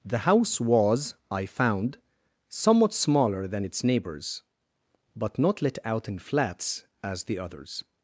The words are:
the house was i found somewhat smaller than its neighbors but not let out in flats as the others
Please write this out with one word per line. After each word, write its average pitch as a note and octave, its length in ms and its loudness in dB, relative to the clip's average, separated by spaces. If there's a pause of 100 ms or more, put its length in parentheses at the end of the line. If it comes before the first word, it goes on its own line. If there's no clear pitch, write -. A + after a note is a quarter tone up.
the A2 160 -4
house G#3 400 2
was A#2 560 4 (140)
i G2 160 -4
found A2+ 520 0 (520)
somewhat A3+ 440 4
smaller A2 540 2
than G2+ 180 -4
its F#2 200 -6
neighbors F#2 600 -2 (720)
but A2 220 -4
not F3 240 2
let - 220 -2
out A2+ 240 -4
in G2 120 -6
flats - 640 -4 (180)
as F#2+ 220 -8
the G#2+ 120 -4
others E2 460 -10 (200)